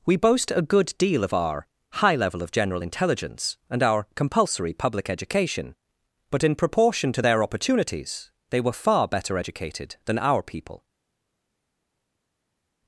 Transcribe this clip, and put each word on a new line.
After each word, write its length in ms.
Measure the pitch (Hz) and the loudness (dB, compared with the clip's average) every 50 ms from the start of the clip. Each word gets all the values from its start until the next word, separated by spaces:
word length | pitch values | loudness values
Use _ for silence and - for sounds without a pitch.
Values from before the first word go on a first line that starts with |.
| _ | _
We 120 | - 185 | 2 2
boast 340 | 170 - 226 247 247 - - | 4 6 4 4 4 0 0
a 140 | - - 165 | 0 -2 0
good 320 | - 202 202 175 - - | 4 2 2 2 2 0
deal 260 | _ 180 202 170 123 98 | _ 0 2 2 0 0
of 80 | 92 | 2
our 360 | - 90 85 80 76 73 - _ _ _ _ _ - - | 0 0 0 0 -4 -6 -8 _ _ _ _ _ -4 2
"high 140 | 214 202 170 | 2 2 4
level 260 | 127 104 90 - 87 | 2 0 0 -2 -4
of 100 | 85 82 | -8 -2
general 320 | - 113 104 95 92 90 | 0 0 0 0 -2 -4
intelligence" 760 | 87 87 - - 185 180 135 - 87 67 55 - - - - _ _ _ | -6 -6 -4 -2 0 0 0 -2 -4 -10 -10 -8 -8 -8 -8 _ _ _
and 140 | 120 123 | -2 0
our 240 | 131 113 110 107 101 _ _ | 2 2 2 0 -2 _ _
"compulsory 580 | - 147 139 - 226 208 - - - 92 85 | -4 -4 0 2 2 2 2 0 -4 -4 -4
public 360 | 80 - - 127 107 101 - - | -4 -2 -2 -2 -2 -2 -4 -4
education," 640 | 92 - 95 _ - 101 180 - - - 71 64 - _ _ _ _ _ _ _ _ _ _ _ | -6 -6 -6 _ -2 -2 -2 0 -4 -8 -8 -10 -14 _ _ _ _ _ _ _ _ _ _ _
but 140 | - 135 160 | -2 2 2
in 100 | 156 151 | 2 2
proportion 560 | - 175 160 - - 226 233 - - - 135 | 2 -2 0 4 4 4 4 4 0 -2 -2
to 100 | 117 - | 0 2
their 200 | 117 120 113 110 | 2 4 4 4
opportunities 880 | 107 - - 107 - - 262 233 170 - - 76 67 - - - - _ _ _ _ _ | 2 0 -2 -4 0 2 2 2 2 -2 -4 -8 -8 -10 -12 -14 -14 _ _ _ _ _
they 100 | - 123 | -2 0
were 220 | 120 123 117 - - | 0 0 -2 0 0
far 240 | 214 220 170 113 | 2 4 4 2
better 320 | 95 - 98 - - 98 | 2 0 -4 -2 -2 -2
educated 580 | 90 90 - - - 92 78 - - 71 - - _ _ | -2 -2 -4 -8 -8 -10 -10 -8 -10 -12 -12 -14 _ _
than 140 | - 110 113 | -4 -4 0
our 240 | 98 139 139 104 - | 0 0 0 0 -2
people. 420 | - - 82 - - - 50 _ _ _ _ _ _ _ _ _ _ _ _ _ _ _ _ _ _ _ _ _ _ _ _ _ _ _ _ _ _ _ _ _ _ _ _ _ _ _ _ _ | -6 -12 -12 -12 -12 -18 -18 _ _ _ _ _ _ _ _ _ _ _ _ _ _ _ _ _ _ _ _ _ _ _ _ _ _ _ _ _ _ _ _ _ _ _ _ _ _ _ _ _